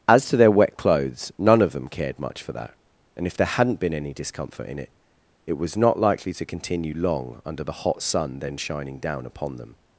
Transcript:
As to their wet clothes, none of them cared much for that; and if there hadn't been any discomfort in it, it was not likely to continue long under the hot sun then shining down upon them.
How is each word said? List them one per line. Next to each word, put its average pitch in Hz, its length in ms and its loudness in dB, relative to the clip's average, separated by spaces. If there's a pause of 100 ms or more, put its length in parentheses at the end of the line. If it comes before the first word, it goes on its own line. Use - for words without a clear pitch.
As 120 220 6
to 135 80 2
their 113 140 10
wet 101 260 4
clothes, 69 600 0
none 110 240 6
of 82 120 4
them 65 140 -8
cared 67 320 -6
much 69 220 -8
for 67 120 -12
that; 57 220 -10 (400)
and 87 120 -4
if 85 100 -6
there 92 100 4
hadn't 123 320 0
been 85 140 0
any 73 200 -6
discomfort - 540 -10
in 71 120 -8
it, 65 120 -12 (540)
it 85 80 -4
was 78 220 -4
not 113 240 2
likely 101 340 0
to 82 120 -8
continue 85 500 -4
long 73 500 -2
under 76 180 -8
the 76 80 -6
hot - 300 -4
sun 69 380 -2
then 71 180 -8
shining 69 440 -8
down 69 260 -6
upon 67 300 -10
them. 58 220 -16 (200)